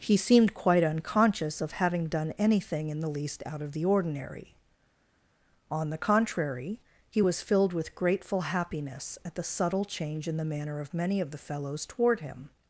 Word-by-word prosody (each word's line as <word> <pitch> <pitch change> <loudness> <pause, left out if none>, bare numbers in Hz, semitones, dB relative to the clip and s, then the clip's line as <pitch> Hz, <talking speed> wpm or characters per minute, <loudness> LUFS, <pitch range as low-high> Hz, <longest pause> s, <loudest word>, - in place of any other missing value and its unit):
He 210 - +5
seemed 225 +2 +7
quite 175 -1 +5
unconscious 160 +1 +2
of 155 -1 -4
having 175 -2 0
done 155 0 -2
anything 185 -8 +2
in 150 +1 -5
the 160 - -2
least 145 -1 -5
out 150 0 -8
of 145 -1 -7
the 160 +2 -3
ordinary. 170 -8 -1 1.2
On 155 0 -2
the 155 - -4
contrary, 185 - 0 0.3
he 215 - +3
was 180 -4 +3
filled 195 -3 +3
with 160 -2 -4
grateful 185 +1 0
happiness 155 -6 -4
at 175 - -11
the 175 - -4
subtle 190 +3 0
change 155 -5 -6
in 160 -1 -3
the 160 - -2
manner 150 -1 -5
of 145 - -10
many 180 +3 0
of 160 -6 -4
the 150 - -10
fellows 145 +1 -6
toward 240 -1 +2
him. 135 -1 -12
165 Hz, 180 wpm, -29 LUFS, 150-195 Hz, 1.2 s, seemed